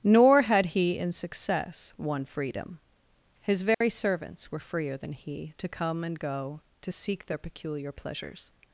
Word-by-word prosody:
Nor 245 +7 +10
had 200 -5 +5
he 175 +1 +2
in 175 - -2
Success 175 0 -2
won 145 -2 -3
freedom. 145 +5 -6 0.6
His 200 -3 +1
very 225 +3 +4
servants 190 -7 -2
were 155 - -5
freer 150 -5 -4
than 140 - -9
he, 145 +2 -10
to 185 - -4
come 165 -1 -3
and 170 -1 -5
go, 140 0 -6 0.2
to 185 - -5
seek 195 +1 -1
their - - -4
peculiar 150 -2 -8
pleasures. - - -7
170 Hz, 160 wpm, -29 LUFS, 150-195 Hz, 0.6 s, Nor